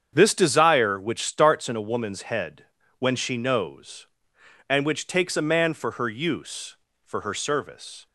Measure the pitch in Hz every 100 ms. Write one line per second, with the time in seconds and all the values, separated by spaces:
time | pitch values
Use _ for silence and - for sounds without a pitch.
0 | _ 143 214 - 175 127 165 147 107 98
1 | 101 110 - - 156 - - 113 104 120
2 | 110 95 - 113 82 - _ _ _ _
3 | 127 123 - 123 123 123 82 69 - -
4 | - _ _ _ - _ _ 139 143 151
5 | - 185 180 175 156 165 165 156 120 -
6 | 120 107 170 101 - - - - _ _
7 | _ 104 104 92 - 147 87 - - -
8 | _